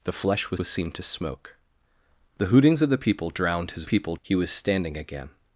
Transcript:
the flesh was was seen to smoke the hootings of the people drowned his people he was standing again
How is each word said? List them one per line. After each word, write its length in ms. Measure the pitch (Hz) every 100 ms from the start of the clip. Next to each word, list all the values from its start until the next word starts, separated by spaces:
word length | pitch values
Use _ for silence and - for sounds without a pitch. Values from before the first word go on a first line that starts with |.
the 80 | -
flesh 380 | - 98 101 -
was 120 | 90
was 120 | 87
seen 240 | - 82
to 100 | -
smoke 560 | - - 80 65 - - _ _ _ _ _ _ _ -
the 80 | 95
hootings 360 | 123 147 156
of 80 | 151
the 80 | 131
people 320 | 113 101 85
drowned 420 | - 87 87 85
his 140 | -
people 320 | 80 104 82 82
he 140 | -
was 160 | 95 90
standing 460 | - - 95 85 76
again 320 | 73 73 71 _ _